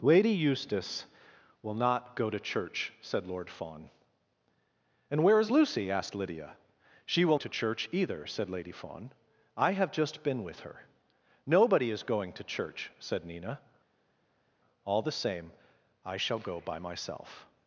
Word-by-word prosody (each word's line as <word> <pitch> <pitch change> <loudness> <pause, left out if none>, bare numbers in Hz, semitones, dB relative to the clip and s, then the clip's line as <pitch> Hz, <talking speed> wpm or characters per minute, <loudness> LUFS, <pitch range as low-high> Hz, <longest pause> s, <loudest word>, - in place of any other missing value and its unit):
"Lady 195 +8 +8
Eustace 140 - 0 0.6
will 105 -1 -6
not 125 +1 +1
go 110 -3 0
to 105 - -3
church," - - -3
said 90 - -3
Lord 90 -1 -7
Fawn. 80 -1 -11 1.2
"And 150 +2 +3
where 215 +4 +9
is 220 +1 +2
Lucy?" 275 - +4
asked 100 - -2
Lydia. 90 -5 -7 0.5
"She 175 - +4
will 155 -3 +6
to 145 - -2
church 110 -1 -1
either," 185 +1 -1
said 100 - -4
Lady 90 -1 -7
Fawn. - - -13 0.5
"I - - +5
have 190 -4 +1
just 155 0 -1
been 130 -6 -1
with 85 -4 -11
her." - - -15 0.6
"Nobody 180 - +6
is 105 -3 -4
going 95 -4 -2
to - - -11
church," - - -6
said - - -4
Nina. 85 0 -9 1.2
"All 100 +2 +2
the 155 - -3
same, 85 -9 -3 0.5
I - - -6
shall - - +1
go 85 - -7
by 80 - -6
myself." 85 0 -9
115 Hz, 155 wpm, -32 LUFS, -, 1.2 s, where